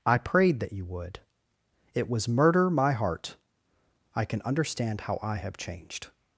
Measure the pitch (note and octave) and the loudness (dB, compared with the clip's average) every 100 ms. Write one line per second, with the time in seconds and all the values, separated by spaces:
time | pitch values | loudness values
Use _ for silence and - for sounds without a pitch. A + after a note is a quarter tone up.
0 | - - - F3+ F#3+ B2+ G2+ G2 F2+ F2+ | 4 2 4 4 4 2 -4 -6 -8 -8
1 | F2 - _ _ _ _ _ _ _ B2+ | -8 -12 _ _ _ _ _ _ _ -4
2 | A2 A#2 A#2+ A#2 D#3 F3+ F#3 D3+ C#3 A#2+ | -2 -2 0 4 6 6 2 2 2 2
3 | G2+ E2 - - _ _ _ _ _ _ | -2 -2 -8 -16 _ _ _ _ _ _
4 | _ - A2 G#2+ A#2+ C#3+ D3+ - A#2 G#2+ | _ -4 -2 -2 -2 -2 -2 -2 -4 -4
5 | - G2 G#2+ G#2 F#2+ - - F2 D#2+ - | -4 -4 -4 -6 -6 -10 -10 -12 -12 -14
6 | - _ _ | -14 _ _